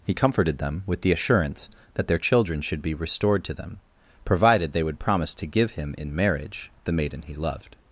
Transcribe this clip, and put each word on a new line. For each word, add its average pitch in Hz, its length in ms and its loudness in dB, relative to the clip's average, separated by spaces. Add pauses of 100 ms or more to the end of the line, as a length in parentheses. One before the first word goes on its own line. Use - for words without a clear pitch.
He 92 120 0
comforted 87 460 2
them 73 260 -4
with 90 160 -2
the 92 100 4
assurance 82 560 0 (280)
that - 120 -2
their 85 100 2
children 87 440 2
should 76 200 -4
be 80 120 -2
restored 90 500 0
to - 100 -8
them, - 260 -12 (440)
provided 92 480 4
they 82 120 2
would 76 160 -2
promise 92 340 0
to - 120 -8
give 110 260 0
him 73 260 -6
in 73 180 -6
marriage 82 560 -2 (120)
the 87 80 -2
maiden 76 300 -2
he 76 120 -12
loved. 76 420 -6 (160)